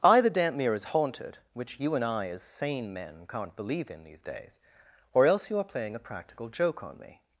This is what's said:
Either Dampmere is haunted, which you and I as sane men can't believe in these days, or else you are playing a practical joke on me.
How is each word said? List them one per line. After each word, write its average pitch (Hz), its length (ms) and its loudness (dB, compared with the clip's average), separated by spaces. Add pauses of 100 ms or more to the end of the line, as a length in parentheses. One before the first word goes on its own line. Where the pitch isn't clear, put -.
Either 220 280 8
Dampmere 143 440 2
is 101 100 -6
haunted, - 520 -2 (160)
which 120 260 -8
you 147 140 0
and 127 100 2
I 113 260 -2
as 90 120 -8
sane 135 500 -6
men 87 360 -12
can't 104 280 -8
believe 120 360 -6
in 80 120 -14
these 78 200 -20
days, - 360 -12 (540)
or 131 140 8
else 202 240 2
you 208 80 0
are 196 40 -2
playing 113 320 -6
a 117 40 -8
practical 113 500 -12
joke 165 320 -2
on 76 160 -12
me. - 240 -20 (200)